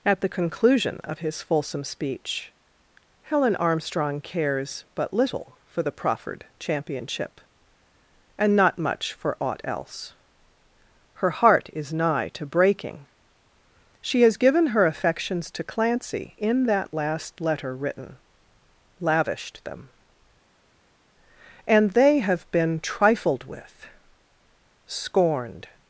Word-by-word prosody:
At 200 -2 +2
the 195 - 0
conclusion 210 +8 +2
of 155 0 -8
his 155 -2 -5
fulsome 150 -3 -1
speech 140 -1 -6 0.7
Helen 275 -9 +2
Armstrong 160 -3 -1
cares 140 -5 -3
but - - -4
little 250 +5 -2
for - - -3
the - - -2
proffered - - -4
championship, 145 -6 -5 1.0
and 210 0 +3
not 185 -3 +5
much 155 - -2
for - - -4
aught - - -3
else. - - -8 1.0
Her - - 0
heart - - +5
is 155 0 -8
nigh 160 -6 0
to 150 - -9
breaking. 180 -2 +1 1.0
She 250 -3 +3
has 225 -4 +7
given 315 +6 +5
her 215 - +4
affections 170 +1 -2
to 165 - -6
Clancy 230 +7 -2
in 235 +5 +1
that 200 -8 0
last 155 +3 -4
letter 145 -5 -2
written, 140 +2 -8 0.8
lavished 160 -1 -1
them. - - -13 1.8
And 215 -2 +5
they 280 +6 +7
have 185 -6 -1
been 165 -1 +1
trifled 210 +7 +2
with - - -16 1.0
scorned! 155 -11 -1
170 Hz, 115 wpm, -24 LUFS, 155-210 Hz, 1.8 s, has